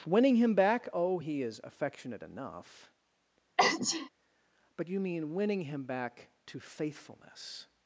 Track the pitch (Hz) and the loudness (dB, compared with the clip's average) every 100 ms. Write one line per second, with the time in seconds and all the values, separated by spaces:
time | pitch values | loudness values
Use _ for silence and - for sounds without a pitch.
0 | - 202 269 233 233 202 196 240 - 170 | 4 4 6 6 6 6 4 4 -2 0
1 | 180 185 151 147 120 104 - - 143 - | 0 0 -2 -4 -4 -6 -16 -6 -6 -4
2 | 131 101 82 90 127 85 - - - _ | -12 -10 -12 -12 -10 -12 -16 -20 -20 _
3 | _ _ _ _ _ - - - - 320 | _ _ _ _ _ 2 4 2 -4 -4
4 | 277 _ _ _ _ _ _ - 165 196 | -8 _ _ _ _ _ _ -10 -4 -2
5 | 190 170 151 175 208 202 143 147 127 131 | -2 -4 -4 -2 -2 -2 -4 -8 -6 -6
6 | 120 - - _ - 135 - - 156 147 | -6 -10 -20 _ -16 -16 -14 -6 -6 -6
7 | - - - - - - - _ | -20 -20 -20 -18 -16 -16 -18 _